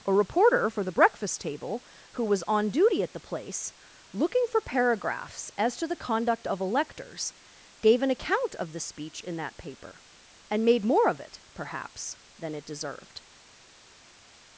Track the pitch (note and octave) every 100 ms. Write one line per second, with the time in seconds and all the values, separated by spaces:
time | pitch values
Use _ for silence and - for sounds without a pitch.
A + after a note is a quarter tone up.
0 | - G3 G3 E4+ A4+ A3+ G3+ A3 F#3 F3
1 | F#4 - G3+ - D#3 D3 C3 A3+ - -
2 | - - A3 G3 F#3+ G#3+ G#3 A3+ G#4+ D4
3 | F3 - - D3+ A2 - - - - -
4 | - G3 D#4+ B4 A#4+ A4 - B3+ B3 A3
5 | D#3+ A#2+ - - - - A#3 - D#4+ B3
6 | - A3+ A#3 A3+ - F#3 F#3 B3 D#4 -
7 | - - - - - - - - A3 A#3
8 | C4+ B3+ - G#4 B4+ - E3 D#3 - -
9 | D3+ - F3+ E3 D3+ - D#3 C3 F2+ -
10 | - - - - - G#3+ A3+ A#3+ G3+ E4+
11 | G#4+ D3 - - - - D3 C#3+ - -
12 | - - - - D#3+ D3+ D3 D3 C#3+ -
13 | - - - - - - - - - -
14 | - - - - -